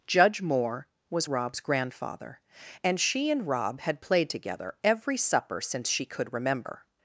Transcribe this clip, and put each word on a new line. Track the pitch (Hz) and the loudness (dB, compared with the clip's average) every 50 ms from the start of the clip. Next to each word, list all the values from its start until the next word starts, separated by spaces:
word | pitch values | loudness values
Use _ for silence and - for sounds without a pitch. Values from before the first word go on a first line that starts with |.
| _ | _
Judge | - - 180 180 214 214 - | 2 6 8 8 8 6 0
Moore | 190 165 139 127 120 117 117 131 143 _ _ _ _ _ | -2 2 2 2 2 0 -4 -6 -10 _ _ _ _ _
was | 170 170 160 | -2 -2 -2
Rob's | 151 139 123 123 123 - - | 0 -2 -2 -2 -2 -6 -8
grandfather, | _ - 143 131 131 127 - - - - - - 120 117 127 _ _ _ _ - - - - - - | _ 0 0 0 0 -2 -6 -8 -8 -8 -8 -10 -14 -16 -16 _ _ _ _ -20 -20 -20 -16 -2 0
and | 185 185 185 | 0 0 2
she | - - - 262 285 302 | 0 0 0 0 0 0
and | 302 285 208 | 0 0 0
Rob | 147 131 123 107 101 120 139 | 0 0 0 0 -2 -4 -2
had | - 165 151 143 | -4 -4 -4 -4
played | - - 185 175 160 - | 0 2 4 4 4 2
together | - 110 - 101 90 - 92 90 - _ - | -4 -8 -6 -8 -8 -6 -8 -10 -10 _ 2
every | 208 226 220 - 285 269 | 2 2 2 0 -4 -2
supper | 240 - - - 127 - _ 90 90 | -2 0 2 2 0 0 _ -6 -6
since | - - - 127 117 - | -4 -4 -6 -4 -2 -2
she | - - 135 | -2 -2 -4
could | _ - - 127 - - | _ -4 -6 -6 -4 -4
remember. | 120 127 135 135 127 - - - - _ _ _ _ | -4 -2 -2 -2 -2 -4 -10 -12 -14 _ _ _ _